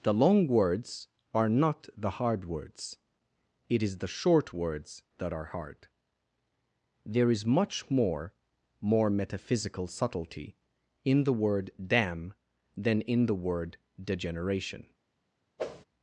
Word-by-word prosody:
The 105 Hz, -, +3 dB
long 180 Hz, -, +7 dB
words 115 Hz, -3 st, +1 dB, 0.2 s
are 110 Hz, 0 st, +3 dB
not 150 Hz, +5 st, +2 dB
the 105 Hz, -1 st, -3 dB
hard 110 Hz, -2 st, -1 dB
words, 80 Hz, -4 st, -8 dB, 0.7 s
it 120 Hz, -2 st, +2 dB
is 95 Hz, -3 st, -2 dB
the 95 Hz, -, -4 dB
short 160 Hz, -, +3 dB
words 80 Hz, -3 st, -6 dB, 0.2 s
that 85 Hz, -2 st, -4 dB
are 80 Hz, -1 st, -6 dB
hard. -, -, -11 dB, 1.2 s
There 120 Hz, +2 st, +3 dB
is 110 Hz, -2 st, -1 dB
much 150 Hz, -, +1 dB
more 130 Hz, -3 st, +1 dB, 0.5 s
more 110 Hz, 0 st, +3 dB
metaphysical 100 Hz, -1 st, -2 dB
subtlety 85 Hz, -6 st, -5 dB, 0.5 s
in 140 Hz, +1 st, +5 dB
the 140 Hz, -, +3 dB
word 105 Hz, -5 st, 0 dB
"damn" 90 Hz, -4 st, +1 dB, 0.4 s
than 110 Hz, +2 st, +2 dB
in 120 Hz, 0 st, +2 dB
the 110 Hz, -, +1 dB
word 90 Hz, -2 st, -4 dB, 0.2 s
"degeneration." 95 Hz, 0 st, -4 dB
105 Hz, 120 wpm, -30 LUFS, 90-120 Hz, 1.2 s, long